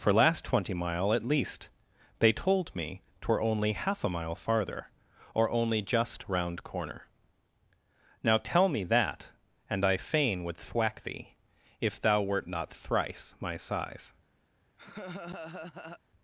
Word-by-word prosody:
For 105 - +5
last 125 +11 +6
twenty 105 -6 0
mile 90 +3 0
at 120 +3 +1
least 150 -3 0 0.5
they 110 0 +7
told 190 - +1
me 85 -4 -5 0.2
'twere - - +2
only 105 -1 +1
half 195 - -2
a - - +2
mile 85 -2 -3
farther, 110 +3 -1 0.4
or 115 0 +3
only 115 -2 +2
just 115 +2 0
round 90 -2 -2
corner. - - -7 1.1
Now 110 0 +6
tell 180 +11 +4
me 125 -10 -1
that, 85 - +2 0.4
and 100 0 0
I 95 -1 +5
fain 130 - +1
would 85 -1 -5
thwack 110 +5 -1
thee - - -9 0.5
if - - -1
thou 105 -1 +4
wert 100 0 -1
not 85 -2 -5
thrice - - -3
my - - -4
size.' - - -5
110 Hz, 135 wpm, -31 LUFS, 90-115 Hz, 1.1 s, they